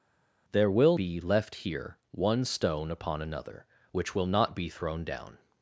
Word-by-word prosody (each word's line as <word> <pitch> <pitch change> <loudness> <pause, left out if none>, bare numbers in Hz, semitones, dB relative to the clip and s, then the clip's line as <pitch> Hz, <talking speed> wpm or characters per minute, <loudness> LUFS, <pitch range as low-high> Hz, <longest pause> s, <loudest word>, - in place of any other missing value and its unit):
There 105 -1 +5
will 150 - +7
be 85 - -2
left 105 +5 +1
here, - - -7
one 110 +5 +2
stone 80 - -1
upon 80 -2 -5
another, 75 -1 -9 0.3
which - - -3
will 95 -2 +1
not 105 +5 +3
be 85 -4 -4
thrown 80 +1 -5
down.'' - - -9
90 Hz, 160 wpm, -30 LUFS, 80-105 Hz, 0.3 s, will